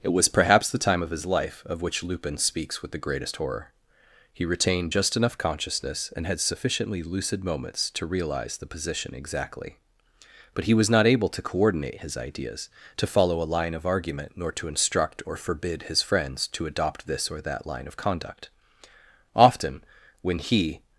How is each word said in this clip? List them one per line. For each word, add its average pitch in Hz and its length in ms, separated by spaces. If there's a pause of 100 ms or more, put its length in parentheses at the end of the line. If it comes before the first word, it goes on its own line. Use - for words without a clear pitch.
It 90 60
was 87 180
perhaps 101 420
the - 80
time 87 260
of 80 80
his 80 140
life 90 400
of 85 160
which - 220
Lupin 85 340
speaks - 440
with - 100
the - 60
greatest 69 400
horror. 65 300 (680)
He 90 120
retained 87 480
just 98 260
enough 117 200
consciousness - 800
and 82 120
had 87 120
sufficiently 104 640
lucid 95 400
moments 76 480
to - 160
realize 78 520
the - 80
position 80 480
exactly. - 640 (760)
But 87 100
he 107 100
was 110 160
not 110 180
able 117 220
to - 120
coordinate 90 600
his 73 160
ideas, 60 520 (280)
to 104 100
follow 87 340
a 80 120
line 82 220
of 80 120
argument 82 480
nor 85 180
to - 160
instruct - 580
or 73 100
forbid 85 480
his - 180
friends 69 460
to - 180
adopt 78 400
this - 240
or 78 120
that 78 240
line 69 200
of - 100
conduct. - 520 (840)
Often, 107 500 (380)
when 87 160
he 80 420 (180)